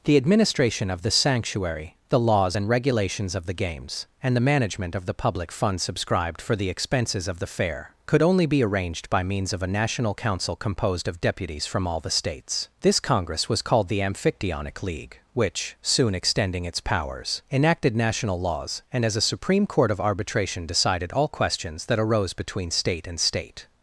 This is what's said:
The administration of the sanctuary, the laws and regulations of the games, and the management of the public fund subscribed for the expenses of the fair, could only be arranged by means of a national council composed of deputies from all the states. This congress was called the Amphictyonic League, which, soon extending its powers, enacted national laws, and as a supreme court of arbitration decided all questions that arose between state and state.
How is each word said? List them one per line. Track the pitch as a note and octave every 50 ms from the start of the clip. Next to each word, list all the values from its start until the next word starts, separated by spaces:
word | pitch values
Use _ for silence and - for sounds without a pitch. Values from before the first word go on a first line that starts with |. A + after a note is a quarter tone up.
| _
The | - D3
administration | C#3+ B2 D3+ G3+ A3+ G#3+ - - - C3+ A2+ - - A#2 F#2
of | F#2 F2 F2
the | -
sanctuary, | - - - D3+ C3 A#2+ G#2 - - G#2+ F#2+ E2+ D#2+ D#2 D#2 - _ _ _ _
the | - B2+
laws | A#2 A#2 G#2+ G2+ F#2+ F#2 F2
and | G#2+ G2+ G#2
regulations | A#2+ B2+ A#2+ C#3 B2 A2 G2+ F#2 - - G#2 F2+ F#2
of | G2 E2
the | - F2+ - G2+
games, | F2 D#2 C2+ B1 - - - - _ _ _
and | - B2+ B2
the | A#2+ A#2+
management | C#3 D3 C#3+ A#2+ F#2+ - - F#2+ E2+ F2
of | G2 F2+
the | F#2
public | A2 - - B2+ F2+ F#2 E2+ -
fund | - - B2 G#2+ F#2+ F2
subscribed | - - F2+ - - - A#2 F#2 E2+ E2+ E2 -
for | - - A#2+
the | F#2+ G2+ F#2
expenses | F2 - - - - C3 A#2 - - G#2 E2
of | G2 F2+ E2+
the | G2 -
fair, | - - F#3+ F3 - - - - _ _ _
could | - D#3 D3+
only | D#3 F3 F#3+ F#3 F3
be | C#3 D3 C#3+
arranged | A#2+ G2+ G2+ G2 F2+ F2 E2 - - -
by | - F#2+ F2+
means | F#2 G2+ G2 F#2+ F2+
of | - F2
a | F#2 F#2
national | G2 G#2 A2 A#2 - - B2 G#2+ F#2+
council | - - A2+ F#2+ F2 - - E2+
composed | _ - G#2+ F#2+ - - G2+ F#2 F2 - -
of | E2+ E2
deputies | - A2+ - - F#2+ D#2+ D#2 D2 -
from | - - G#2 F#2
all | F2 E2 E2
the | - - -
states. | - - F2+ D#2 B1+ - - - - - - _ _
This | - F#3+ G3+ -
congress | - - C#3 G2+ F2 E2 D#2+ - - -
was | A#2 -
called | - - C3 A#2 G2+ F2
the | A2 G2
Amphictyonic | G2 G2 F#2+ - - D#3+ - _ - F#2 D#2+ D2 D2+ C#2+ - -
League, | - F#2+ E2 C2+ A#1+ - - - _ _
which, | _ B2 A2 F2 - - - - - _
soon | - - - - C3+ A2 F#2
extending | F2+ - - - - G#2+ F#2+ F2 F2+ F2
its | E2+ - -
powers, | _ - G#2+ F2+ D#2 C2+ C2 B1+ A#1 - - - _ _
enacted | C#3+ C3 C#3+ D#3+ E3+ _ - C#3 G#2+
national | A#2 A#2 A2+ G#2 - - G#2 F#2 F2
laws, | F2+ F2+ D#2+ C#2+ C2+ - - - _ _
and | - B2+ A#2
as | A2+ G2+
a | A2 - -
supreme | D3 - - - F#3+ G3+ G#3
court | - - - C3 G#2+
of | G#2+ F#2+
arbitration | - G#2 G2+ F#2 G#2+ - - A#2 G2 - - F2+ E2
decided | D#2+ F2 - - A2+ F#2 F2 F2+ F2
all | - C3 D3
questions | D3 - - A#2 F2 - - - F2 D#2 - -
that | - B2 G#2+
arose | A2 A2 A#2 G#2+ G2 F2
between | - - F#2+ - - G#2 F2+ E2
state | - - - G#2 F#2 D#2+ - F2
and | E2+ E2+
state. | - - - F#2+ - - - - - _ _ _